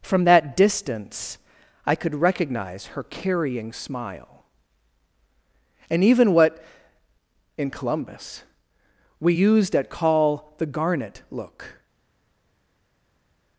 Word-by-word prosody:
From 185 -3 0
that 170 -4 +6
distance 190 - 0 0.5
I 145 - +2
could 165 -1 -5
recognize 135 - -2
her - - -9
"carrying" 135 -12 -4
smile, 120 -8 -11 1.4
and 170 +3 +1
even 240 -2 +6
what, 160 -1 +4 0.9
in 140 -2 -3
Columbus, - - -7 0.8
we 170 +2 +3
used 200 +3 +3
at 135 - 0
call 150 -2 0
"the 160 - -2
Garnet 155 +1 -4
look." - - -13
160 Hz, 95 wpm, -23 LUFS, 140-180 Hz, 1.4 s, that